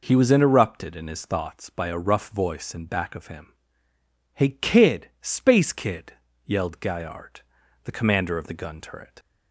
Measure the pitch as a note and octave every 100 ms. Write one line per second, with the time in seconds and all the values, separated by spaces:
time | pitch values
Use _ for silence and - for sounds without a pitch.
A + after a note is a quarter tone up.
0 | - C3 B2 C#3 C#3+ C3 A2 _ D#2 E2
1 | D#2+ D#2+ - F2 D2+ _ - - F2 E2+
2 | F2+ G#2 - G2+ F2+ D#2+ - E2+ E2 F#2
3 | E2+ - - D#2 D#2+ _ _ _ _ _
4 | _ _ _ - C#3 - - A3+ G3 F#2+
5 | - _ - - - A#3 - - G#2+ E2+
6 | - _ _ _ - G2+ F2+ E2 G2+ E2+
7 | D#2+ - - - _ _ _ _ - -
8 | A2 G2 F2 E2+ D#2+ E2 E2+ D#2+ - -
9 | - - _ _ _